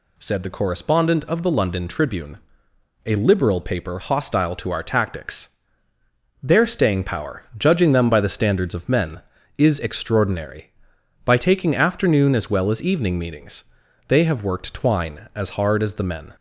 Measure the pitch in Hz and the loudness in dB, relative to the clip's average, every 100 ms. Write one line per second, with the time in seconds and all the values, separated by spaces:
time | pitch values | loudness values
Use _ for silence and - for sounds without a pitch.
0 | _ _ - 101 90 - - 87 - 160 | _ _ -6 -4 -6 -4 -2 -2 0 2
1 | 165 165 - 170 175 135 92 90 87 - | 2 0 -2 -4 0 0 0 -2 -6 -2
2 | 151 95 73 78 _ _ _ _ _ _ | -2 -2 -8 -16 _ _ _ _ _ _
3 | - 107 123 196 123 90 - 90 90 90 | -4 2 4 4 4 0 -2 -6 -6 -10
4 | - 143 - 101 87 90 95 82 - 127 | -2 -2 0 -2 -2 -4 -4 -6 -2 -2
5 | 107 - - - - _ _ _ _ _ | -2 -8 -10 -10 -10 _ _ _ _ _
6 | _ _ _ _ 131 190 233 - 117 95 | _ _ _ _ 2 2 2 2 2 2
7 | 90 80 71 - _ 110 147 170 170 131 | -2 -6 -8 -14 _ 0 2 4 4 4
8 | 120 113 98 - 107 95 90 87 - 123 | 4 4 2 0 0 0 -2 -6 -2 -2
9 | 82 80 _ _ _ - 151 143 113 - | -2 -8 _ _ _ 2 2 2 -4 -6
10 | - 113 101 87 73 - - _ _ _ | 0 2 2 0 -6 -14 -20 _ _ _
11 | _ _ - 123 180 190 170 117 160 - | _ _ 2 2 4 2 2 2 0 0
12 | 185 147 139 123 - 98 95 113 180 185 | 2 4 4 2 0 0 0 0 -2 -2
13 | 101 90 85 76 - - _ _ _ _ | -2 -2 -6 -10 -14 -18 _ _ _ _
14 | - 143 165 135 101 92 - - 131 98 | 0 2 2 0 -2 -4 -8 -2 0 0
15 | 82 76 - - 98 - 101 107 107 101 | -2 -8 -12 -8 -6 -2 0 2 0 -2
16 | 92 80 73 - | -4 -4 -12 -20